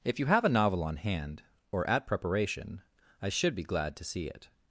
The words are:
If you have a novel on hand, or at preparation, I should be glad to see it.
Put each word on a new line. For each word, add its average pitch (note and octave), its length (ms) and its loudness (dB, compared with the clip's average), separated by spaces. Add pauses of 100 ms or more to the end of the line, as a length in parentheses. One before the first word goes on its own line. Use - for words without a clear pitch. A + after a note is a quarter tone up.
If - 160 -2
you C#3+ 60 0
have F#3 180 4
a A3 60 4
novel G#2 340 4
on D#2 140 -2
hand, D#2 460 -4 (280)
or F#2 180 0
at C3 180 2
preparation, F#2+ 760 -2 (400)
I G2 80 -2
should E3 240 0
be F2+ 100 -6
glad D2+ 340 -2
to - 60 -14
see E2+ 240 -4
it. - 220 -12 (200)